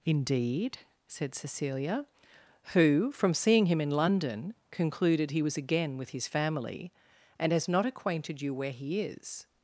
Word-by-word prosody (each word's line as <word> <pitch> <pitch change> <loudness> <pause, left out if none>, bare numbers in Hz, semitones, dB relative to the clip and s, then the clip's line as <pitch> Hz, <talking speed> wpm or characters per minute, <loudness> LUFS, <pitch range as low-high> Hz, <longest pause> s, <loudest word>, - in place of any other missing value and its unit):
"Indeed?" 140 - 0 0.3
said 145 -3 -6
Cecilia, 145 - -4 0.7
who, 165 - +6
from 195 -10 +2
seeing 220 +6 +6
him 170 -2 +3
in 145 -1 -1
London 155 - 0 0.2
concluded 160 -2 +1
he 160 +1 0
was 150 0 -1
again 155 -1 -1
with 130 -2 -8
his 130 -2 -4
family, 155 +3 -3 0.5
"and 165 0 +1
has 165 0 +2
not 185 +4 +3
acquainted 165 - -4
you 140 -1 -3
where 135 +1 -4
he 140 - -4
is?" - - -9
155 Hz, 150 wpm, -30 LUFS, 140-180 Hz, 0.7 s, who